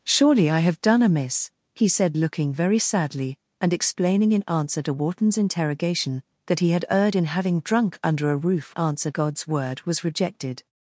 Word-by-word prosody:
"Surely 280 - +5
I 160 +1 +2
have 165 -1 +1
done 230 +2 +5
amiss," 145 - 0 0.2
he 225 - +3
said, 180 -4 +2
looking 155 -2 -1
"very 180 +10 +1
sadly," 140 -10 -1 0.2
and 180 -1 +1
explaining, 195 +5 +2
in 205 -2 +2
answer 155 -2 -2
to 145 - -2
Wharton's 185 +9 0
interrogation, 165 -7 -1 0.2
that 175 -3 0
he 175 -1 +2
had 175 0 0
erred 200 +1 +2
in 175 -3 +2
having 175 +2 -1
drunk 220 +3 0
under 150 -2 0
a 145 - 0
roof 170 -1 -2
answer 155 -2 -2
God's 150 0 -4
word 135 -4 -4
was 170 0 -2
rejected. 170 - -4
170 Hz, 175 wpm, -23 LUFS, 150-190 Hz, 0.2 s, Surely